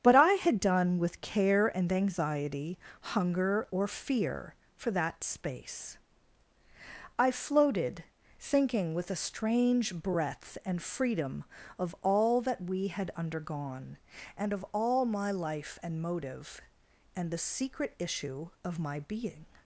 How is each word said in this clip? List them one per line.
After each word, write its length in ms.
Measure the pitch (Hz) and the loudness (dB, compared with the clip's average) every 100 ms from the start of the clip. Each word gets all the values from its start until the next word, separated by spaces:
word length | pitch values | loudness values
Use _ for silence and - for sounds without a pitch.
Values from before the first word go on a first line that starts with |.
But 120 | 247 | 10
I 180 | 254 330 | 10 8
had 260 | 392 349 220 | 6 4 4
done 380 | 202 185 180 175 | 4 4 4 2
with 240 | 170 - | 0 -2
care 460 | - 214 196 202 214 | -4 2 4 6 4
and 240 | - 175 | 2 0
anxiety, 880 | 185 196 175 156 147 143 143 151 180 - - | 2 0 0 -2 -2 -4 -4 -6 -8 -14 -16
hunger 680 | - 208 180 175 185 202 - | -2 0 2 2 0 0 -2
or 160 | 185 196 | -2 -2
fear, 680 | - - 254 147 139 - - _ | -4 -2 0 0 -4 -10 -18 _
for 140 | _ 240 | _ -2
that 320 | 185 165 - | 0 -2 -4
space. 760 | - - 156 127 - - - - _ _ _ _ _ _ _ - - - - - | -10 -8 -8 -10 -12 -14 -14 -18 _ _ _ _ _ _ _ -20 -18 -18 -8 2
I 100 | 254 | 2
floated, 720 | 247 - 294 294 196 127 - - _ _ - | 2 2 6 6 4 -2 -4 -16 _ _ -18
thinking 560 | - 277 269 220 170 | 2 2 4 2 0
with 160 | 160 175 | -2 -2
a 40 | |
strange 760 | 180 - - 220 233 247 247 220 | -4 -4 -4 0 4 4 2 0
breadth 640 | 175 196 170 147 143 - - | -4 0 0 0 -4 -12 -10
and 160 | 190 175 | -4 -4
freedom 600 | - - 254 196 135 143 - - - - | -4 -2 0 0 -2 -6 -10 -18 -18 -4
of 180 | 180 - | -4 -2
all 400 | 196 202 226 247 | 2 4 4 4
that 220 | 240 - | 2 -4
we 240 | 180 190 196 | -4 -2 -2
had 240 | 185 180 | -2 -6
undergone, 840 | - 165 160 156 147 143 131 135 143 _ - - | -4 -4 -4 -6 -6 -6 -8 -12 -16 _ -18 -18
and 180 | - 202 | -6 -4
of 120 | 196 - | -4 -4
all 320 | 208 233 254 | -2 2 2
my 240 | 247 208 202 | 2 0 -2
life 480 | 196 160 156 143 - | -2 -4 -4 -8 -10
and 180 | 170 160 | -6 -4
motive, 600 | 170 175 135 131 143 - - _ _ _ _ | -2 -4 -6 -10 -14 -18 -20 _ _ _ _
and 140 | 185 175 | -6 -4
the 80 | 165 | -4
secret 560 | - - 262 - 285 - | -6 -6 -6 -4 -6 -4
issue 500 | 175 - 139 135 165 _ | -6 -4 -6 -8 -10 _
of 140 | 180 165 | -8 -4
my 220 | 151 143 | -4 -6
being. 440 | 143 214 233 - - - | -6 -6 -6 -8 -20 -20